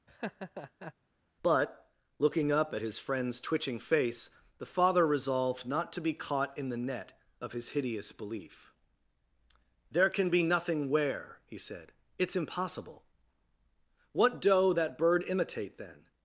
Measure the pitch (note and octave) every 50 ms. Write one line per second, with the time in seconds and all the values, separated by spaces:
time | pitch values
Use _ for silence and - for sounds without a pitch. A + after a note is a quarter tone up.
0 | _ _ - - - G#3 _ _ G3 E3+ _ F3+ C#3+ - _ _ F#3 E3 _ _
1 | _ _ _ _ _ _ _ _ - F3+ D#3 C3 C#3+ - - - _ _ _ _
2 | _ _ _ _ C#3+ D3+ - E3 D3 D3 D3 D3+ D#3 D#3 B2+ A2 A2 A2+ G#2+ -
3 | - - C3+ C3 B2 B2+ A#2 - - - D#3+ D3+ - C#3+ B2 A2 - - D#3+ D3+
4 | C3 A#2+ A2 - - - - - _ _ _ _ B2 - - F#3 F3+ F#3 F3+ F3+
5 | E3 D3+ D3 C#3 - C3+ C3 C3 C3 C3 B2 - - B2 C#3 D#3 E3+ - - F3
6 | D#3 E3 D3+ - - - D3 C3+ C#3 C#3 - D3 C#3 C3 B2 A#2+ A#2+ C3 C3 G#2+
7 | F2+ - - _ _ _ _ _ B2+ A2+ - A#2+ - - - D3 C3+ B2 A2+ G#2
8 | G2 - - - A2 G2+ A2+ G#2 E2+ - - - - - _ _ _ _ _ _
9 | _ _ _ _ _ _ _ _ _ _ - _ _ _ _ _ _ _ - E3
10 | F#3 F#3+ - - F#3+ F3+ E3 F3+ E3 D#3+ F3+ E3+ - - E3 D3+ C#3+ C3+ C#3 D3+
11 | D3+ C#3 A2+ F#2 D#2+ - - - _ _ A2+ G2 - - G2+ F2 D#2+ - _ _
12 | _ _ _ - F#3 F#3 - F#3 D#3+ - - F3+ F#3 E3+ - - F#2 - - -
13 | _ _ _ _ _ _ _ _ _ _ _ _ _ _ _ _ _ _ _ _
14 | _ _ _ D#3 A3 B3 A#3+ C#3 - G3 G3 F#3 F#3+ F#3+ F3 E3 D#3+ D3+ B2+ -
15 | D#3+ E3+ F3 F3 F3 - F#3 F#3+ E3+ - - B2 G#2 F#2 - - G#2+ F2 D#2 D2
16 | _ _ _ _